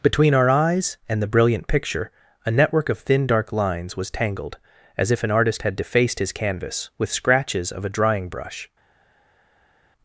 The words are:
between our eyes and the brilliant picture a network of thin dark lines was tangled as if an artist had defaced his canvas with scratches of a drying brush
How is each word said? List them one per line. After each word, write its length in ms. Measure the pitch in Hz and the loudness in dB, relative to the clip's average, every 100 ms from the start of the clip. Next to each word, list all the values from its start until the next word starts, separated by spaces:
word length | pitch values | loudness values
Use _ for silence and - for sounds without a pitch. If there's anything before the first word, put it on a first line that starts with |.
between 300 | - - 151 | 2 4 4
our 160 | 139 127 | 4 4
eyes 480 | 135 165 180 185 - - | 4 2 0 -4 -8 -6
and 140 | 110 | -4
the 60 | 104 | 2
brilliant 400 | 113 117 110 - | 4 4 2 0
picture 420 | 143 - 80 92 _ _ _ | 0 0 -6 -8 _ _ _
a 60 | - | -2
network 400 | 113 151 160 147 | 2 4 2 0
of 80 | 110 | -4
thin 300 | - 135 131 | 0 0 4
dark 260 | 113 110 | 0 0
lines 420 | 107 98 87 87 | -2 -2 -2 -6
was 140 | - 92 | -8 -6
tangled 480 | - 113 95 76 - _ _ _ - | -2 -4 -4 -8 -12 _ _ _ -4
as 140 | 98 | 0
if 120 | 117 | 0
an 60 | 110 | 2
artist 320 | 107 117 - | 2 2 0
had 140 | 107 | -4
defaced 460 | 95 - 120 123 - | -4 0 2 2 0
his 120 | 98 | -6
canvas 580 | - 104 90 80 - - _ | -4 -4 -4 -6 -8 -12 _
with 140 | 110 | -4
scratches 580 | - - 127 139 95 87 | -2 2 2 2 -4 -4
of 140 | - | -6
a 60 | 98 | -6
drying 400 | 104 110 104 92 | 0 0 0 -4
brush 400 | 62 - - - _ _ _ _ _ _ _ _ _ _ _ _ _ | -10 -10 -14 -16 _ _ _ _ _ _ _ _ _ _ _ _ _